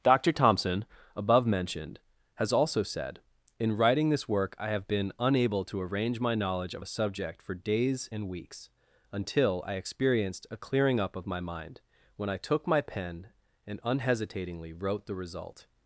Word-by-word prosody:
Doctor 130 +6 +7
Thompson, 100 - +4 0.3
above 115 +4 +5
mentioned, 90 -7 -2 0.4
has - - 0
also - - +4
said: - - -6 0.4
"In 110 -2 +1
writing 125 +7 +5
this 145 -2 +1
work 100 -3 0
I 105 - -4
have 105 -2 -2
been 100 -2 -1
unable 120 -6 +3
to 100 - -5
arrange 105 +6 -2
my 120 -1 +1
knowledge 95 -4 -1
of - - -9
a 100 - -12
subject 95 -2 -3
for 95 - -6
days 120 +8 0
and 105 -3 -6
weeks, 90 -2 -11 0.4
until 100 -1 +1
I 100 - -4
experienced 105 0 0
a 115 - -10
clearing 135 0 +2
up 95 -1 -3
of 95 - -8
my 90 -2 -3
mind, 85 -2 -9 0.4
when 105 -1 -4
I 100 - -1
took 150 - -1
my 155 -4 +4
pen 90 -3 -8 0.4
and 105 -1 -8
unhesitatingly 110 -10 -2
wrote 100 +3 -3
the 100 - -5
result. 90 -2 -10
105 Hz, 170 wpm, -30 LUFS, 95-120 Hz, 0.4 s, Doctor